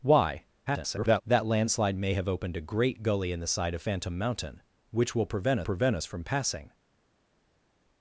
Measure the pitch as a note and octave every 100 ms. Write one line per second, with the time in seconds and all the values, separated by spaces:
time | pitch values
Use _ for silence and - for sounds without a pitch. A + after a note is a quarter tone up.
0 | C3 D3 E2+ C#2+ _ _ - C#3 - -
1 | A2+ G#2+ G#2+ A#2 A2 A2 A2 - G2+ F#2+
2 | G2 F#2+ F#2+ F#2 F#2+ E2+ D#2 G#2 B2+ G#2+
3 | A2 G2+ F2+ F2 E2 - F2 E2+ - F#2+
4 | F2+ F2 A2+ A#2+ D2 A1+ _ _ _ A2
5 | A#2+ A#2 G2+ G#2 G2 B2 E2+ F#2 B2+ F2+
6 | - F#2+ D#2+ C#3 B2+ E2 C#2+ _ _ _
7 | _ _ _ _ _ _ _ _ _ _